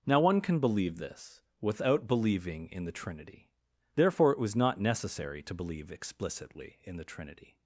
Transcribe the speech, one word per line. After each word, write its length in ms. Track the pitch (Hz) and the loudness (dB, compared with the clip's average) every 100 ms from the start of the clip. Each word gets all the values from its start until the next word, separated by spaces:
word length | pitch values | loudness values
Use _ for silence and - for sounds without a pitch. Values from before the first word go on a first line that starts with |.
Now 160 | - 139 | 4 6
one 220 | 170 196 | 6 4
can 180 | 190 165 | 2 2
believe 380 | 131 104 90 82 | 4 2 0 -2
this 460 | 69 - - - _ _ | -10 -12 -20 -20 _ _
without 480 | 104 104 127 147 120 | -4 0 2 2 2
believing 640 | 123 110 98 87 80 80 | 2 4 2 -2 -8 -8
in 160 | 95 | -8
the 60 | 85 | -8
Trinity. 600 | - - 78 76 - _ _ _ _ _ | -8 -10 -10 -14 -20 _ _ _ _ _
Therefore 360 | - 180 175 151 | 4 4 6 4
it 80 | 139 | 4
was 160 | 113 | 0
not 240 | 110 123 - | 2 2 2
necessary 640 | 107 120 - - 71 73 | 0 0 -4 -6 -8 -8
to 100 | - | -10
believe 380 | 87 87 80 76 | -8 -6 -8 -10
explicitly 840 | 78 - - 95 - - - - _ | -12 -14 -8 -6 -6 -12 -16 -18 _
in 120 | - | -12
the 100 | 87 | -12
Trinity. 540 | 78 - 76 - - _ | -10 -12 -12 -14 -20 _